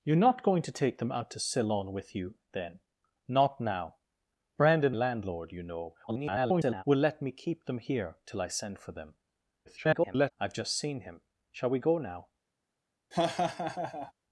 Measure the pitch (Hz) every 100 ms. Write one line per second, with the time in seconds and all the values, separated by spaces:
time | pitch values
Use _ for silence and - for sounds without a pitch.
0 | 147 160 240 254 - 180 151 - 135 -
1 | 117 123 117 104 - 131 110 104 98 95
2 | - 101 90 - _ - 85 85 _ _
3 | _ _ - 127 139 - 117 92 82 _
4 | _ _ _ _ _ - 147 160 143 113
5 | 127 117 98 85 82 87 87 82 85 _
6 | - 113 147 104 123 180 139 95 117 139
7 | 147 - 135 - - 165 - 123 - 131
8 | 87 - - 101 90 - 104 98 - 85
9 | 78 _ _ _ _ _ - - 156 156
10 | 170 131 139 _ 98 - 107 - 147 135
11 | 95 85 _ _ _ - 123 131 156 165
12 | 113 87 - _ _ _ _ _ _ _
13 | _ - 170 - 170 - 170 - 160 151
14 | 139 _ _